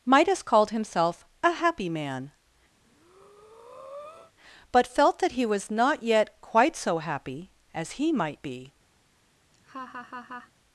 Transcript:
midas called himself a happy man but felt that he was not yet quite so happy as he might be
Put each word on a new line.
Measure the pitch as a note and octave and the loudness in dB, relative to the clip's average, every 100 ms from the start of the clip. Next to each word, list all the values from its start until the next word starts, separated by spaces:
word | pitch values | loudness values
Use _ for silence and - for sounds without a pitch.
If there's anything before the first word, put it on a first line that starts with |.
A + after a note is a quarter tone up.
midas | - C4+ F4 F#4 | 6 6 6 0
called | - A3 G#3+ | 4 4 4
himself | A3 G#3+ F3+ E3+ - _ _ | -2 -4 0 0 -2 _ _
a | E4+ | 0
happy | E4+ E4+ E4 F3+ | 2 -2 0 -6
man | D#3+ C#3+ C3 C#3 _ _ _ _ _ _ _ E4+ F#4+ G4+ G#4 A4 A4+ A#4 B4+ C5+ C#5+ D5 E4 - _ - - _ | -4 -6 -8 -10 _ _ _ _ _ _ _ _ _ -20 -20 -20 -20 -20 -20 -16 -16 -16 -20 -20 _ -20 -20 _
but | B3 A#3+ | 2 2
felt | - D4 - | 2 2 2
that | F4+ | -4
he | B3 A#3 | -2 -2
was | G3+ - | -2 -4
not | G#3+ B3+ - | 0 0 0
yet | A3+ A3 G#3+ _ | 0 2 0 _
quite | - A3 C#4+ - | 0 2 2 0
so | A3+ E3 | -4 -2
happy | D#3+ C#3+ - C3+ F#3 _ _ | -4 -8 -8 -12 -14 _ _
as | D#3 D#3+ | -10 -10
he | - D#4 | -4 -2
might | C#4 D#3 C3 | 0 -2 -6
be | C#3+ B2+ C3 _ _ _ _ _ _ _ _ _ _ C4+ B3+ B3+ A#3+ B3 A#3+ B3 - _ _ | -12 -12 -16 _ _ _ _ _ _ _ _ _ _ -18 -16 -16 -16 -16 -14 -18 -18 _ _